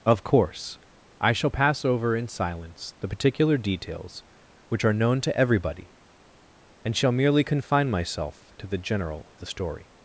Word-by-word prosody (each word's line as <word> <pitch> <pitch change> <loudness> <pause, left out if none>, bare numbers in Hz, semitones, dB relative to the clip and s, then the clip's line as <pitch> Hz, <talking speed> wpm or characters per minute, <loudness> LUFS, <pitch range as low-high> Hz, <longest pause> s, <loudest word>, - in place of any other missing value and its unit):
Of 115 -4 +4
course, - - +1 0.4
I 110 - +5
shall 140 +5 +1
pass 140 +2 +2
over 120 -3 +1
in 115 +1 -4
silence 85 -5 -7
the 100 - -5
particular 135 +9 +2
details 100 -6 -6 0.4
which - - -2
are 110 -1 +5
known 120 +4 +2
to - - -1
everybody, 120 -7 0 0.9
and 115 0 -3
shall 130 -2 +4
merely 145 +3 +4
confine 145 -2 +1
myself 85 -5 -5
to 105 - -12
the 100 0 -3
general 90 -5 -5
of - - -28
the - - -14
story. - - -8
115 Hz, 160 wpm, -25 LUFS, 100-135 Hz, 0.9 s, I